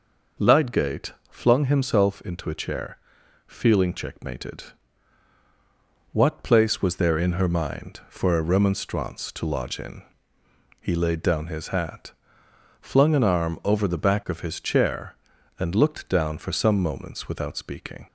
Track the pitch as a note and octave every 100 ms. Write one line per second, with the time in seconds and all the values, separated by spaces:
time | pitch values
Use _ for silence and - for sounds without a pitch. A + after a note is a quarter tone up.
0 | _ _ _ - G#2+ C#3+ C3 G2+ C#2+ C#2+
1 | - - _ - A#2+ B2+ C3+ C#3+ C3 G#2+
2 | G2 - - E2+ - D#2+ - C#2+ - -
3 | _ _ _ _ _ - A#2+ G2+ F#2 E2+
4 | C2 - C2+ A#1+ - - - _ _ _
5 | _ _ _ _ _ _ _ _ _ _
6 | _ - D3 - - A2+ A2 - F#2 -
7 | F2 D#2+ F2+ F2+ F#2 E2+ D2+ D#2+ - -
8 | - - F#2 E2+ D#2+ F#2+ G2+ F#2+ - E2
9 | G#1+ - - - D#2+ C#2 B1 - G#1+ -
10 | - _ _ _ _ _ _ _ - E2+
11 | E2+ E2 F#2 D#2 E2 D#2 - F#2 E2 -
12 | - _ _ _ _ _ _ _ - C3
13 | D3+ D3+ G#2+ F2 E2 E2 G2 G#2+ G2+ E2+
14 | G2+ G2+ - E2+ E2 - - C#3 F#2+ B1+
15 | E2+ _ _ _ _ _ E2+ F#2+ D#3 -
16 | - F2+ D#2 D#2+ - - A2 G2+ E2+ C#2
17 | - - - - D2 - - D2 - -
18 | -